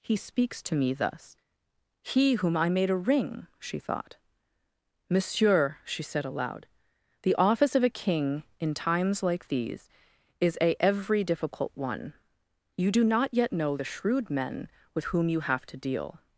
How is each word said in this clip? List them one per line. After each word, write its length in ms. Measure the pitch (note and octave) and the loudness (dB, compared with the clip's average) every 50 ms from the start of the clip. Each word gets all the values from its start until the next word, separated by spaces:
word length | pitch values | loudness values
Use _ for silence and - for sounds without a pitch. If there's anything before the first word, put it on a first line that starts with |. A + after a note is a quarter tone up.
"He 140 | _ - A3 | _ -2 -4
speaks 460 | G3 - - _ - B3 A#3+ - - - | -2 -4 -6 _ -2 -2 -2 -4 -12 -6
to 120 | - D#3+ | -2 0
me 180 | D3 C3+ B2+ C3 | 0 0 0 0
thus, 440 | C#3 A#2+ - - - - - - _ _ _ _ _ _ _ _ _ _ _ _ _ _ | 0 -2 -4 -4 -8 -20 -20 -20 _ _ _ _ _ _ _ _ _ _ _ _ _ _
he 320 | - - B3+ C#4 C#4 C4 | 0 2 4 4 4 4
whom 220 | G3 F#3+ E3+ E3 | 2 2 0 2
I 120 | D#3+ E3 F3 | 2 2 2
made 200 | F3+ F#3 F#3+ F#3 | 2 2 2 2
a 60 | F#3+ | 0
ring!" 520 | F#3 F3+ G#3+ C#4+ C#4+ F#3 - - - - _ _ _ | 0 2 2 2 2 2 -2 -6 -10 -14 _ _ _
she 180 | - - - - | -12 -8 -8 -8
thought. 380 | - - - - - - - _ _ _ _ _ _ _ _ _ _ _ _ _ _ _ _ _ _ _ | -4 -4 -6 -6 -6 -12 -16 _ _ _ _ _ _ _ _ _ _ _ _ _ _ _ _ _ _ _
"Monsieur," 680 | F3 F#3+ F#3+ - - - G#3+ G#3 G3 E3 C#3+ C#3 - - _ | 0 0 0 -2 0 2 4 4 4 4 2 0 -2 -10 _
she 160 | - - - D#3 | -10 -8 -8 -8
said 220 | - - D3+ C3 | -4 -4 -4 -4
aloud, 400 | C3 D3 C#3+ B2+ A#2+ - G#2 - _ _ _ _ _ _ _ _ _ _ _ | -4 -6 -6 -6 -6 -8 -12 -16 _ _ _ _ _ _ _ _ _ _ _
"the 140 | - F3+ - | 0 0 2
office 400 | - F3+ G3+ A3+ - C#4+ C#4 - | 4 4 4 4 4 2 2 4
of 80 | C4 A#3+ | 2 2
a 60 | B3 | 2
king, 540 | - - - G#3 E3+ D#3 C#3+ C#3 C#3 D3+ - _ _ _ | -2 -2 -2 0 0 2 0 -2 -2 -4 -6 _ _ _
in 140 | E3 D#3 D3 | -4 -4 -4
times 480 | - - E3 E3+ F3 F#3 F#3+ G3+ - | -2 -2 0 0 2 2 0 -2 0
like 260 | G3 F3+ F3 F3+ - | -2 -2 -2 -2 -4
these, 420 | _ C#3 B2+ A2+ B2 - - - _ _ _ _ _ _ _ _ _ _ _ | _ -2 -2 -2 -4 -8 -10 -14 _ _ _ _ _ _ _ _ _ _ _
is 160 | F3+ E3+ E3 - | 0 0 2 2
a 160 | E3+ E3+ D#3 - | 2 2 2 4
every 440 | - G3 G3+ G3+ G3 G3 G#3+ G#3 G3 | 2 2 2 0 0 0 0 0 2
difficult 480 | E3+ E3+ - - D3 - - - - _ | 0 0 -2 -2 -6 -4 -6 -6 -6 _
one; 380 | - C#3 B2+ G#2 - - D3+ - _ _ _ _ _ _ _ _ _ _ _ _ | -6 -6 -4 -4 -6 -8 -12 -14 _ _ _ _ _ _ _ _ _ _ _ _
you 140 | - F3+ G3+ | -2 0 2
do 120 | G3 A#3 | 4 4
not 320 | A#3 A3 A3 A3+ C4+ - - | 4 4 4 2 0 0 0
yet 180 | A#3 A#3+ - | 0 0 0
know 240 | - E3 D#3 D3 C#3+ | 0 -2 0 0 -2
the 100 | C#3 D3+ | -2 -4
shrewd 440 | - - - - G3 B3 C4+ A3+ - | -8 -8 -4 -2 0 0 0 -2 -2
men 400 | D3 C3+ C3 B2+ - - - - _ _ _ _ | -2 -2 -2 -4 -6 -8 -10 -12 _ _ _ _
with 120 | _ D#3+ - | _ -6 -4
whom 240 | - - E3+ E3+ | 0 0 0 2
you 140 | E3+ D#3+ D#3+ | 2 0 -2
have 240 | D3+ - C3 - - | 0 -2 -2 -2 -4
to 100 | - - | -12 -16
deal. 420 | C#3 - C3+ C3 F#2+ D2 - - - _ _ _ | -8 -6 -4 -4 -4 -6 -8 -12 -18 _ _ _